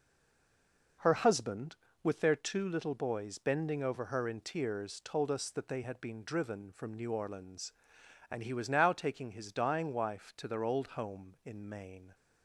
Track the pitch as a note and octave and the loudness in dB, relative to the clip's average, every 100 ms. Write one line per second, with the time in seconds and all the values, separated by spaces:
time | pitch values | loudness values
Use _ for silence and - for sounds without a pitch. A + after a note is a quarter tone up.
0 | _ _ _ _ _ _ _ _ _ _ | _ _ _ _ _ _ _ _ _ _
1 | E3+ D#3+ A#3 C#3+ A2+ G2+ D3+ - _ _ | 6 8 8 6 0 -6 -8 -12 _ _
2 | E3 C#3+ D#3+ D3 - G3 G3 E3 D3+ C3 | 0 4 4 4 2 -2 0 -2 -2 -2
3 | C3 A2 G#2 F#2+ - C#3+ D#3+ D3 C3+ B2 | 0 0 -2 -2 0 2 0 0 0 -2
4 | A2+ C3 A#2 A2+ - F3 B2 G#2 G2+ - | -2 0 0 -4 -6 -2 0 0 -4 -10
5 | - D#3 C#3+ C#3 - - - C3 A#2+ B2 | -4 0 2 0 -2 -6 -4 -6 -6 -8
6 | A#2+ A2 G#2 D#3 B2+ G2+ G2+ - A#2+ A2 | -8 -8 -2 -2 -2 -4 -8 -8 -8 -4
7 | A#2 A2+ G#2 G2 F#2 F#2 - _ _ - | -2 0 -2 -6 -10 -10 -10 _ _ -20
8 | - - - A#2+ A2+ B2 A#2 C#3+ E3+ F3+ | -20 -20 -10 -8 -4 -4 2 6 6 6
9 | D3 - B2+ G#2 G#2 A2+ B2 D#3+ D#3+ A#2+ | -2 -4 -10 -8 -6 0 2 2 0 0
10 | A2 G2+ - - A2+ A2 A2+ C3+ C3+ - | 0 -2 -12 -12 -6 -2 2 0 -2 -6
11 | G#2+ G2 F#2+ F#2+ - G#2 G#2 G#2 F#2+ F#2+ | -6 -6 -14 -16 -12 -10 -8 -8 -10 -14
12 | F#2 F2+ _ _ | -18 -20 _ _